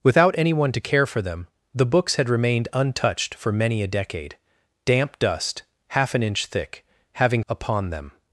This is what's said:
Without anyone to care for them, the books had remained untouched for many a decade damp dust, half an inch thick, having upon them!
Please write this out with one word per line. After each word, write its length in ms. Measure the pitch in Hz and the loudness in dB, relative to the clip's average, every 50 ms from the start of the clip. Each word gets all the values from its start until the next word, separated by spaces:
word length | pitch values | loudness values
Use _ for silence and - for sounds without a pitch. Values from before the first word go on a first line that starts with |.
| _ | _
Without 300 | 135 - 165 170 190 180 | 6 6 6 6 6 4
anyone 360 | 160 160 165 160 151 147 135 | 2 0 0 2 0 0 0
to 100 | 120 117 | -2 -4
care 240 | - - 151 139 139 | -4 0 0 0 0
for 160 | - - 117 | 0 -2 -6
them, 260 | 98 90 85 85 87 _ _ _ _ _ - | -6 -4 -8 -8 -12 _ _ _ _ _ 0
the 120 | 123 127 | 0 0
books 300 | 120 139 180 175 - - | 4 4 2 2 2 -2
had 140 | - 135 120 | -2 0 0
remained 380 | 123 117 120 120 123 117 117 - - | 0 2 2 2 2 0 -2 -2 -2
untouched 640 | 127 135 135 123 - - 113 90 - - - - | -2 -2 -2 -2 0 -2 -2 0 -2 -8 -8 -8
for 180 | - - 113 | -6 -4 -2
many 300 | 104 107 110 117 117 107 | 0 2 0 0 0 -2
a 60 | 101 95 | -2 -2
decade 480 | 98 101 98 - - 85 73 73 - _ _ _ _ _ _ _ _ _ _ | -2 -4 -4 -4 -8 -10 -10 -12 -16 _ _ _ _ _ _ _ _ _ _
damp 320 | - 123 127 143 143 - _ | 2 2 2 2 -2 -2 _
dust, 420 | 120 101 82 87 - - - - - _ _ _ _ _ | 0 0 0 -2 -4 -8 -8 -10 -16 _ _ _ _ _
half 260 | - 139 135 - - | -2 0 0 0 0
an 80 | 127 | -2
inch 240 | 113 107 101 - - | 0 0 -2 -4 -6
thick, 380 | - - 101 73 - - - _ _ _ _ _ _ | -4 -4 -6 -6 -6 -12 -20 _ _ _ _ _ _
having 320 | _ - 131 120 123 117 110 | _ 0 2 2 2 0 -2
upon 420 | - 113 - - - 110 101 98 90 | -2 -6 -6 -4 -2 -2 -2 -2 -4
them! 240 | 82 76 71 71 _ _ _ _ | -6 -8 -10 -14 _ _ _ _